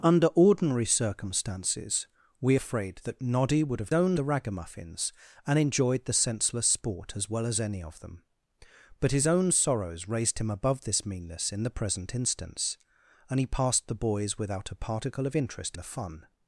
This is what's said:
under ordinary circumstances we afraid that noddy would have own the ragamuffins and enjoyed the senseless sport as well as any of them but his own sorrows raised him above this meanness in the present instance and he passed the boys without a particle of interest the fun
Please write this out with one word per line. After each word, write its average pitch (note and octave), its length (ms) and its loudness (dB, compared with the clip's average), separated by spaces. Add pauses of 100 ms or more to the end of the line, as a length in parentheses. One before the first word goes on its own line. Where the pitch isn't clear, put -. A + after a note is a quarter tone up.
under E3 300 8
ordinary E3+ 540 6
circumstances - 1200 -2 (320)
we C3 180 6
afraid G#2 480 -2
that - 180 -8
noddy C3 440 2
would B2+ 160 -4
have A2 140 -2
own F3+ 260 4
the C#3+ 80 0
ragamuffins F#2+ 880 -6 (340)
and C#3+ 100 4
enjoyed C3 460 2
the A#2+ 100 -4
senseless A2+ 540 0
sport - 480 -2
as G2 140 -4
well A2+ 160 -2
as A#2 160 0
any G#2 200 -4
of D#2 200 -12
them E2+ 240 -16 (760)
but C3+ 140 2
his C#3+ 140 2
own F3+ 260 4
sorrows F#2+ 560 0
raised A2+ 300 0
him A2 120 0
above C3 300 0
this - 240 -2
meanness F2 480 -6
in G2+ 100 -2
the A#2 80 -2
present F#2+ 420 -4
instance - 640 -4 (520)
and C3 100 0
he C3 80 2
passed - 400 0
the A#2 80 -4
boys G#2 420 -2
without G2+ 360 -6
a - 80 -12
particle A#2+ 440 -4
of C#3 120 -2
interest A2+ 400 -4
the F#2 80 -12
fun E2 460 -10 (200)